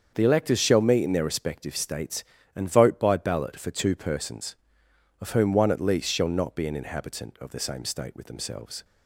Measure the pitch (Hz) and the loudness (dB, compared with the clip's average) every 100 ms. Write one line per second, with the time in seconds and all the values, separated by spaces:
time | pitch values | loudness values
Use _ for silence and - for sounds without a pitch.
0 | _ - 113 156 - 123 - 110 113 123 | _ 2 4 4 2 0 6 6 6 2
1 | 85 90 78 - 85 80 76 - - 76 | 2 0 0 -4 -6 -8 -8 -8 -6 -6
2 | 76 - - _ _ - 95 120 117 - | -8 -10 -12 _ _ -8 2 6 6 6
3 | 104 95 98 85 69 - 90 - 98 90 | 2 2 0 -2 -4 -8 -10 -2 -2 0
4 | - 71 - 57 - - _ _ _ _ | -4 -4 -6 -10 -14 -16 _ _ _ _
5 | _ _ - 120 101 101 107 95 95 90 | _ _ -2 2 4 4 4 2 0 0
6 | - - 85 87 87 - 78 73 67 78 | -2 0 0 0 -4 -4 -4 -6 -8 -8
7 | 76 - 57 _ 65 - - 65 - - | -8 -12 -14 _ -14 -10 -8 -8 -8 -8
8 | 62 - - 58 - 52 57 - _ _ | -10 -14 -16 -12 -10 -10 -12 -16 _ _